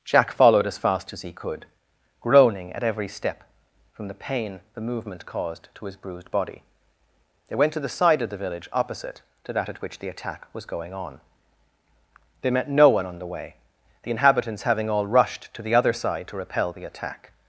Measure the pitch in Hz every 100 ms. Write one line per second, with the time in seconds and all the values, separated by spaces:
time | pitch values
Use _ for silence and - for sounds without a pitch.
0 | - 139 120 - 123 110 101 - 107 95
1 | - 92 90 85 98 78 - _ _ _
2 | _ _ 117 139 123 98 90 - 117 107
3 | 101 - 107 - - _ _ _ _ -
4 | 104 98 - 135 107 95 _ - 113 120
5 | 107 90 - 110 85 82 - - 101 95
6 | 98 90 87 101 92 - _ _ _ _
7 | _ _ _ _ _ 113 151 151 139 -
8 | 175 151 113 98 95 87 - - - 107
9 | 64 - _ _ - 113 95 98 95 -
10 | 95 - 101 78 - 113 - 87 85 95
11 | 87 67 _ _ _ _ _ _ _ _
12 | _ _ _ _ 131 127 143 143 147 104
13 | 92 90 87 85 78 _ _ _ _ _
14 | - 113 139 131 113 104 127 107 110 107
15 | 101 123 - - - - 110 117 120 113
16 | 107 82 92 98 92 117 90 90 90 -
17 | 71 - - _